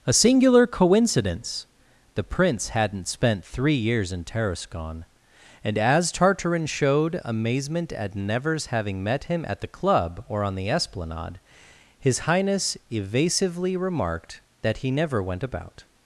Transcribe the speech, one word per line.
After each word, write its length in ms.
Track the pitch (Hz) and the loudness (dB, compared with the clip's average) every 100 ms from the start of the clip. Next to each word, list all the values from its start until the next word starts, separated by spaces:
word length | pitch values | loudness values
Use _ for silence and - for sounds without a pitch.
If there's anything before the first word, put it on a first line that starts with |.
| - | 2
A 60 | |
singular 520 | - 226 262 254 247 | 4 6 6 8 8
coincidence! 1000 | 240 - 180 208 233 135 98 85 - - - _ _ _ _ | 6 4 6 6 6 2 0 -4 -6 -10 -12 _ _ _ _
the 80 | - | -8
prince 460 | - - 180 113 - | -4 0 2 0 -2
hadn't 380 | 117 107 98 87 | 0 0 -2 -8
spent 380 | - 123 101 | 0 0 0
three 300 | - - 143 | -4 -2 0
years 360 | 143 110 117 90 | 2 2 0 -2
in 120 | 90 | -6
Tarascon; 800 | 82 113 107 85 - 85 80 80 80 _ _ _ - - | -6 -2 -2 -4 -8 -10 -8 -10 -14 _ _ _ -20 -8
and 140 | 107 104 | -4 0
as 340 | 110 151 180 | 4 4 2
Tartarin 540 | - 185 190 170 170 | 2 2 2 -2 -2
showed 560 | 156 - 143 143 165 175 | -2 0 2 2 2 -4
amazement 680 | - 113 113 131 139 170 170 | -4 -2 0 -2 -2 -4 -4
at 220 | - 104 | -6 -6
nevers 500 | 101 98 117 151 156 | -4 -2 -2 -2 -4
having 380 | - 117 104 95 | -2 -2 -2 -4
met 220 | 98 139 | -2 -4
him 200 | - 170 - | -2 -4 -4
at 140 | 101 | -6
the 60 | 110 | -8
club 560 | - 185 165 85 87 - | -4 2 2 0 -8 -6
or 160 | 107 | -2
on 120 | 101 | -2
the 160 | 95 95 | -2 -2
esplanade, 680 | 160 - 101 80 80 85 90 _ - - - _ _ | -2 -4 -6 -8 -8 -10 -12 _ -20 -20 -20 _ _
His 200 | 135 120 | -2 0
Highness 580 | - 180 196 196 - - _ | 0 0 0 0 -2 -6 _
evasively 840 | 113 95 120 170 - 190 170 185 180 | -6 -2 0 0 0 -2 -2 -4 -2
remarked 640 | 185 165 87 82 - - _ _ | -2 -2 -2 -4 -8 -20 _ _
that 140 | 110 113 | -4 -2
he 120 | 131 | -2
never 320 | 135 165 120 | 0 0 -2
went 220 | 92 90 | -2 -4
about. 400 | - 82 85 - - _ | -6 -8 -10 -18 -20 _